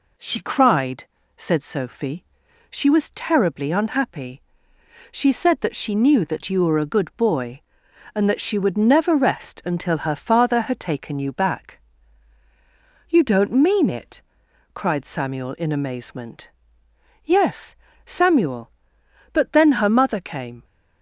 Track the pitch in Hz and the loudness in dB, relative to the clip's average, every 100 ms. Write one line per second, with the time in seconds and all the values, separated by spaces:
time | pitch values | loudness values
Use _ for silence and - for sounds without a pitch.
0 | _ _ - 208 - - 262 156 131 127 | _ _ -8 -8 -6 2 2 2 -2 -8
1 | - _ _ _ - 160 - 147 127 - | -16 _ _ _ -2 -2 -2 -6 -8 -6
2 | 135 165 _ _ _ _ _ - 277 302 | -8 -8 _ _ _ _ _ -2 2 2
3 | - - - 320 180 - 143 180 220 269 | 0 -8 0 2 2 -2 -4 -2 -2 -2
4 | 233 151 127 127 _ _ _ _ _ - | -4 -8 -12 -14 _ _ _ _ _ -20
5 | - - 277 - 349 320 - - - 208 | -14 0 0 2 2 2 -2 -4 -4 2
6 | 254 277 165 156 - 190 170 156 151 214 | 4 4 2 -4 -2 0 2 2 0 -2
7 | 185 - 233 147 123 127 _ _ _ _ | -2 -2 0 0 -4 -12 _ _ _ _
8 | - 214 202 202 - 208 196 185 220 294 | -10 -2 0 0 -2 0 0 2 4 4
9 | 320 302 247 127 - - - 175 - 160 | 2 0 0 -2 -8 -8 -6 -4 -2 -2
10 | 165 147 - 226 240 240 226 247 - 147 | -2 -6 0 2 2 0 -2 -6 -4 -6
11 | - 143 139 139 190 123 - - _ _ | -6 -6 -6 -2 -2 -2 -12 -20 _ _
12 | _ _ _ _ _ _ _ _ _ _ | _ _ _ _ _ _ _ _ _ _
13 | _ 339 262 196 196 254 320 403 240 120 | _ 2 4 2 2 4 4 4 0 -2
14 | - - _ _ _ _ _ - 190 147 | -12 -20 _ _ _ _ _ -4 -2 -2
15 | - - 135 131 127 - 156 147 139 123 | -2 -4 -4 -6 -8 -6 -4 -2 -4 -6
16 | - 127 117 - - _ _ _ _ _ | -10 -10 -14 -16 -20 _ _ _ _ _
17 | _ _ - 381 311 - - - _ _ | _ _ 0 2 2 -2 -12 -14 _ _
18 | - - 359 311 156 123 117 _ _ _ | -6 2 4 4 0 -6 -14 _ _ _
19 | _ _ _ 320 - 302 311 233 208 233 | _ _ _ -2 2 4 4 4 2 2
20 | 262 202 - 143 123 120 _ _ _ _ | 2 -2 -8 -10 -10 -14 _ _ _ _